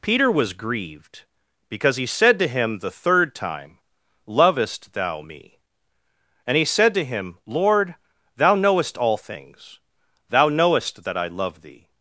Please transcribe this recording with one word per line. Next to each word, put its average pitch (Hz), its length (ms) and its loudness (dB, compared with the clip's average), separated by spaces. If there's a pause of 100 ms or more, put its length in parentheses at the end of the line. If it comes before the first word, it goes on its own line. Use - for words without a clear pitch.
Peter 247 300 2
was 127 220 0
grieved 92 680 -10 (460)
because 127 280 0
he 127 80 -4
said 220 340 2
to 180 80 0
him 117 320 -2
the 95 120 -6
third 175 440 0
time, 78 440 -10 (480)
Lovest 131 680 0
thou 85 280 -6
me? 78 380 -20 (880)
And 127 100 0
he 160 80 2
said 214 300 2
to 185 100 -2
him: 98 420 -8
Lord, 190 500 0 (400)
thou 165 180 4
knowest 190 420 0
all 113 220 0
things; 69 640 -18 (500)
thou 139 200 4
knowest 151 560 0
that 90 120 -4
I 87 100 -2
love 87 340 -6
thee. 67 280 -20 (120)